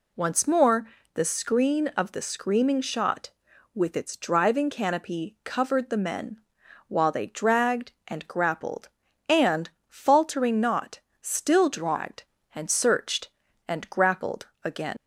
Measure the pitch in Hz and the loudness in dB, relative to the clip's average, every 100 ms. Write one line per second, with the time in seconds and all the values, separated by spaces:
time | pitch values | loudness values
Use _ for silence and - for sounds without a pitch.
0 | _ - 165 160 - 339 262 196 226 - | _ -4 -2 0 2 4 6 4 -2 -20
1 | _ - 165 - - 233 269 294 302 - | _ -4 -2 -2 0 2 2 0 -2 -2
2 | 185 - - - - 208 269 277 262 233 | -4 -6 -8 -8 0 2 2 0 -2 -2
3 | 208 - - _ _ - _ 214 170 143 | -2 -4 -10 _ _ -20 _ -4 -2 -2
4 | - - - 170 190 247 294 262 190 175 | -6 -12 0 2 2 2 -2 -2 -2 -2
5 | - 170 160 _ - - 262 262 247 214 | -6 -8 -8 _ -8 -4 0 -2 -2 -2
6 | 185 95 - 214 _ _ _ - _ 165 | -2 -4 -8 -14 _ _ _ -20 _ 2
7 | 156 151 104 - 214 233 240 247 240 _ | 2 0 -8 -2 0 2 0 -2 -8 _
8 | - 156 - 175 175 165 - - - _ | -12 -12 -8 -2 -2 -2 -8 -10 -14 _
9 | _ _ - 320 226 160 170 _ _ - | _ _ 0 4 4 2 -4 _ _ -4
10 | - 294 320 277 240 220 233 196 - - | 4 4 4 -2 0 2 0 -2 -6 -20
11 | _ _ - - - 349 359 - 165 151 | _ _ -6 -4 4 4 4 0 -2 -2
12 | - - _ _ _ - 165 - 240 208 | -4 -12 _ _ _ -12 -2 2 2 2
13 | - - - _ _ _ - 165 - - | 0 -8 -8 _ _ _ -8 -8 -6 2
14 | 185 185 - - - _ 170 160 156 - | 2 2 -6 -8 -14 _ -10 -8 -8 -8